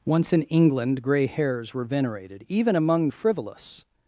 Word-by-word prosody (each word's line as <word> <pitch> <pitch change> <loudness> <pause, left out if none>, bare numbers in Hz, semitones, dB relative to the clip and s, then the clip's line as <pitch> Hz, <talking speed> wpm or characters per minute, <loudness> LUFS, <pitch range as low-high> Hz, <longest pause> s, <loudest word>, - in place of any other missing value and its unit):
"Once 165 +4 +1
in 165 -3 +4
England 135 -6 +2
gray 140 +1 +1
hairs 125 -7 -4
were 130 -1 -5
venerated, 110 -7 -5
even 220 +2 +1
among 165 0 +2
the 145 - 0
frivolous. 220 +10 -5
140 Hz, 160 wpm, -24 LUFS, 125-165 Hz, -, in